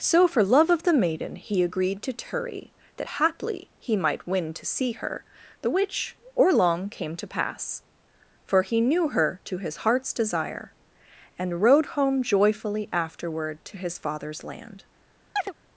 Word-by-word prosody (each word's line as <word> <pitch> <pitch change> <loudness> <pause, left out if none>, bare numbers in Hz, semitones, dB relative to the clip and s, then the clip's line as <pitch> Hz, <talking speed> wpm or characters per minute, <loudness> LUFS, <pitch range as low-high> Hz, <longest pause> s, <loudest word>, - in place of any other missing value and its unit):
So, 355 +2 +7
for 265 -11 +3
love 290 - +6
of 345 -2 +4
the 345 -2 +4
maiden, 175 - 0
he 185 +1 -1
agreed 185 +3 0
to 260 - -4
tarry, 470 - -7 0.2
that - - -6
haply 335 +8 0
he 225 - -1
might 155 -7 0
win 180 -3 -1
to - - -10
see 255 -3 0
her, 225 - -6 0.4
the - - 0
which, 395 +1 -1 0.2
or - - +6
long, 180 - +3
came 165 -6 -6
to - - -7
pass; - - -3 0.6
for 190 -1 +3
he 230 +3 +1
knew 310 +7 +3
her 185 - +1
to 185 - -5
his 165 -1 -7
heart's 250 +4 +2
desire, 225 -2 -3 0.6
and 180 -1 -3
rode 275 +7 +6
home 270 -2 +2
joyfully 210 -1 +1
afterward 160 -2 -3
to 200 - -12
his 175 -2 -5
father's 150 0 -6
land. 220 -4 -13
210 Hz, 160 wpm, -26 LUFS, 180-280 Hz, 0.6 s, So